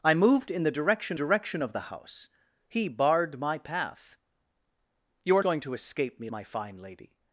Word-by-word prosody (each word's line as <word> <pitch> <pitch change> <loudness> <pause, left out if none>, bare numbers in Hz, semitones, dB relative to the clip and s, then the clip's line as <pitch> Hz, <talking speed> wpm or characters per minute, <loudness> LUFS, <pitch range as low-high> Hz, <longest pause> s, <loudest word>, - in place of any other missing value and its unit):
I 160 0 +7
moved 235 +11 +5
in 180 - -2
the 155 - +3
direction 180 +3 0
direction 200 +8 0
of - - -4
the - - -6
house. - - -6 0.4
He 225 -5 -1
barred 155 0 +2
my 150 +2 -2
path. - - -6 1.1
"You 185 +1 +6
are 195 - +5
going 175 -6 +1
to 135 -2 -7
escape 125 +1 +1
me 115 -1 -10
my 110 -2 -9
fine 105 -2 -8
lady. 95 0 -18
155 Hz, 180 wpm, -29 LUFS, 130-185 Hz, 1.1 s, I